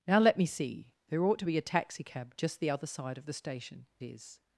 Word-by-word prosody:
Now 200 +3 +8
let 220 0 +8
me 185 - +5
see. 140 -6 -5 0.2
There 165 +2 +1
ought 210 +3 +4
to 195 - -4
be 165 -2 +1
a - - +1
taxicab 145 -5 -3
just 165 0 -2
the 160 -3 +1
other 140 +2 -2
side 130 -3 -7
of 135 - -16
the 150 - -6
station. 125 - -9 0.2
Is." - - -13
155 Hz, 235 wpm, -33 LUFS, 130-170 Hz, 0.2 s, Now